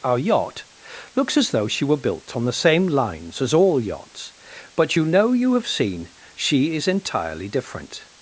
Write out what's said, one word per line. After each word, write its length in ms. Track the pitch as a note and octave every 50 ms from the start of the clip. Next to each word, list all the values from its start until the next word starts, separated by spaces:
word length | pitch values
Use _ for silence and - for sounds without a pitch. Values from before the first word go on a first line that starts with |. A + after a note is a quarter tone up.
| -
Our 160 | B2+ B2 B2
yacht 460 | C#3+ G#3+ G#3 B2 F2 D#2 - - - - - - - - - - - - -
looks 220 | B3+ C#4 C4 -
as 140 | D4 B3 -
though 160 | - A#2 G#2
she 180 | A2 - - C#3
were 120 | C#3 D3+
built 400 | C#3+ B2 A#2 F2 D2+ - - -
on 100 | A#2 A#2
the 60 | B2
same 360 | A#2+ - - E3+ D#3 E3+ F#3+
lines 540 | F3+ D3 C#3 B2 G2+ E2+ D2+ E2 E2+ - -
as 120 | C3+ B2 D3+
all 260 | D#3+ F#3+ F#3+ E3 C3
yachts, 540 | A2+ G2 D#2 - - - - - - - - - - - - - - - -
but 200 | - D#3+ - -
you 100 | E3+ D#3
know 280 | D#3+ E3 F#3+ G#3+ A#3+
you 220 | B3+ A#3+ B3 B3+ B3
have 140 | A#3+ A3 -
seen 420 | - - B2 G2+ F2+ E2+ E2 - - - - - -
she 420 | - - - D3+ C3 C#3 D#3+ D#3+
is 120 | D#3 - F#3+
entirely 600 | F#3 G3 - - - G#2+ E2 D#2+ D#2 D#2+ F#2 G2+
different!" 600 | G#2+ C3 - - - - C#2+ - - - - - - -